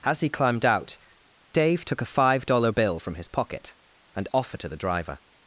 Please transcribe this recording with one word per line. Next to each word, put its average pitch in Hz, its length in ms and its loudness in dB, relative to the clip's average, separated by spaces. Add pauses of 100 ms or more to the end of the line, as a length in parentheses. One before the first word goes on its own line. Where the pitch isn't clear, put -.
As 151 180 2
he 156 80 0
climbed 123 360 2
out, 110 320 2 (560)
Dave 160 320 2
took - 160 -4
a 120 40 -2
five 131 400 2
dollar 120 260 4
bill 104 300 2
from 82 160 -8
his 95 140 -8
pocket - 460 -6 (400)
and 98 180 -6
offered - 280 -2
to - 100 -8
the 76 80 -8
driver. 85 420 -4 (280)